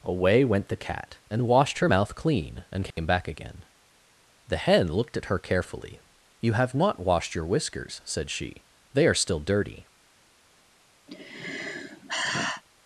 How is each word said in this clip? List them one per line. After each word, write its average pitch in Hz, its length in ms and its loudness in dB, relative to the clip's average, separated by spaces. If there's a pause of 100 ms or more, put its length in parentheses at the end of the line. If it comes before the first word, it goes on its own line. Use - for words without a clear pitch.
Away 92 400 4
went 101 260 2
the 101 80 -4
Cat, - 420 -10 (100)
and 113 180 0
washed 127 320 4
her 180 100 2
mouth 101 280 2
clean, 73 560 -2
and 95 160 -4
came 80 220 -6
back 90 200 0
again. - 380 -12 (840)
The 80 120 -2
Hen 165 300 4
looked 95 280 -2
at - 100 -4
her 92 120 0
carefully. - 640 -4 (380)
"You 113 140 2
have 123 200 2
not 139 320 0
washed 87 300 2
your 80 100 -2
whiskers," - 580 -4
said - 260 -6
she; - 340 -10 (280)
"they 147 140 4
are 131 80 6
still 85 260 0
dirty." 98 460 -2 (3000)